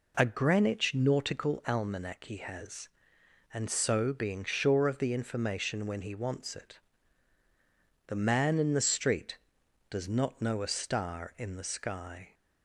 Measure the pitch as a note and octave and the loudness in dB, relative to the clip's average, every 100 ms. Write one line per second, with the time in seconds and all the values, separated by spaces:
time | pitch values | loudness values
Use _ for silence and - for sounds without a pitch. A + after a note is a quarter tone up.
0 | _ - B2 - C3+ F#3+ G#3 G#3+ - C3 | _ 2 2 4 4 6 4 2 0 4
1 | C3 C#3 C#3 C#3 D3+ D3 - A#2 G2+ F#2+ | 4 4 2 -2 -2 -2 0 0 0 -4
2 | F2+ - - G2+ - F2+ G2+ - - _ | -6 -12 -12 -10 -8 -10 -12 -14 -16 _
3 | _ _ _ _ _ A2+ A2 - - A2 | _ _ _ _ _ -6 -2 0 2 2
4 | A#2+ C3+ G#2+ F#2+ G2 - C#3+ C#3 C#3+ C3+ | 2 0 -4 -4 -4 0 4 4 4 0
5 | B2+ A#2+ B2 B2 A2+ G2 - G#2+ G#2 G#2 | -2 -2 -2 -2 -2 -2 -4 -4 -4 -4
6 | G2 G2+ B2 B2+ - - - - _ _ | -6 -4 -4 -4 -8 -12 -16 -20 _ _
7 | _ _ _ _ _ _ _ _ _ _ | _ _ _ _ _ _ _ _ _ _
8 | - G#2 G#2 A#2+ D3 D#3+ D3+ C#3+ - - | -6 0 2 4 4 4 4 2 2 2
9 | C#3 F2+ - - _ _ _ _ _ G2+ | 2 0 -2 -18 _ _ _ _ _ -6
10 | F2+ A#2 C3+ - A2+ G#2+ G2+ - - A#2+ | -2 0 0 -2 -2 -2 -2 -4 -2 -2
11 | F2+ E2+ E2+ - A2 F#2 - - A#2 F#2+ | -2 -6 -10 -8 -8 -6 -8 -6 -6 -6
12 | F2 F2 F#2 _ _ _ | -10 -14 -18 _ _ _